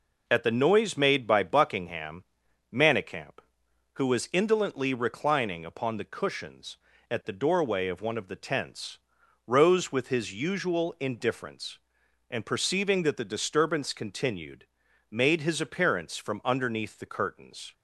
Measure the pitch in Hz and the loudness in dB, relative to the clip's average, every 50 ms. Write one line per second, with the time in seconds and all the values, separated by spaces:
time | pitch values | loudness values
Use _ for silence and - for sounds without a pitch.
0 | _ _ _ _ _ _ 117 117 - 120 113 123 139 160 202 214 226 185 - 139 | _ _ _ _ _ _ 2 2 2 0 2 4 4 6 6 6 4 2 0 2
1 | 143 139 139 135 120 104 110 104 95 87 - 143 151 - - 98 87 85 85 82 | 4 4 4 2 4 4 4 4 4 4 4 4 4 4 0 -6 -6 -6 -8 -10
2 | 78 76 80 90 _ _ _ _ _ _ _ _ _ _ - 123 151 156 135 104 | -10 -10 -12 -14 _ _ _ _ _ _ _ _ _ _ 2 4 4 6 6 2
3 | - - - 85 76 71 _ - _ _ _ _ _ _ _ _ _ _ _ - | 0 -4 -12 -12 -12 -14 _ -20 _ _ _ _ _ _ _ _ _ _ _ -2
4 | 139 127 123 113 - - - 175 214 214 220 214 208 175 - 139 135 135 131 117 | 2 2 2 0 0 -2 0 0 2 2 2 0 0 -4 -2 -4 -2 -2 0 0
5 | 120 113 - - - 147 151 143 120 104 87 82 82 82 - - 117 113 113 101 | -2 -4 -4 -2 0 0 0 2 0 -2 -4 -8 -10 -12 -10 -6 -4 -4 -4 -4
6 | 95 _ - - 196 190 - - - 71 67 65 - - - _ _ _ _ _ | -8 _ -6 -4 -4 -4 -4 -6 -12 -12 -16 -16 -16 -18 -18 _ _ _ _ _
7 | _ _ 120 110 _ - 101 95 135 151 180 180 160 117 104 92 92 92 90 - | _ _ -6 -6 _ -8 -6 -2 0 2 2 2 2 0 0 0 0 -2 -4 -4
8 | 104 113 113 113 98 92 95 - - - 139 120 85 67 - - - - - _ | -4 -4 -4 -4 -6 -8 -12 -12 -6 -4 -4 -4 -4 -6 -10 -14 -14 -14 -14 _
9 | _ _ _ _ _ _ _ _ _ - 117 139 156 175 185 185 - - - 131 | _ _ _ _ _ _ _ _ _ 2 6 6 8 8 6 4 0 -2 -4 -4
10 | 120 - 131 123 107 95 98 101 135 175 202 185 - 185 170 170 165 170 - _ | -2 0 -2 -2 -2 -4 -8 -6 -4 -4 -4 -2 -2 -2 0 0 -2 -2 -4 _
11 | 139 135 123 104 - 113 - - - 76 69 - - - - _ _ _ _ _ | -4 -4 -4 0 -2 -2 -2 -2 -12 -14 -14 -14 -14 -14 -14 _ _ _ _ _
12 | _ _ _ _ _ _ 127 117 104 - 131 113 - - 180 190 202 190 196 185 | _ _ _ _ _ _ -8 -8 -4 -4 -2 -2 0 0 0 0 2 2 0 2
13 | 170 147 135 - 117 92 110 101 - - - 151 160 156 170 151 131 - - - | 2 0 0 0 -6 -6 -4 -4 -4 0 0 0 2 2 0 -4 -4 -6 -8 -8
14 | 117 104 - - - 131 104 87 80 71 67 - - _ _ _ _ _ _ _ | -8 -10 -4 -2 -2 -2 -2 -4 -10 -12 -14 -20 -20 _ _ _ _ _ _ _
15 | _ _ - 113 127 147 165 170 143 170 160 143 156 - - - 180 165 113 90 | _ _ 0 2 4 4 4 2 0 -2 -2 -2 -4 -4 -2 0 2 2 2 0
16 | 78 - - - - - 107 101 - 127 127 131 131 120 113 110 107 101 - - | -4 -8 -12 -10 -6 -6 -6 -2 0 0 0 0 0 -2 -2 -4 -4 -6 -10 -14
17 | - _ - - 104 87 - - 67 64 - - - - _ _ | -14 _ -4 -4 -4 -4 -4 -10 -20 -20 -18 -16 -18 -18 _ _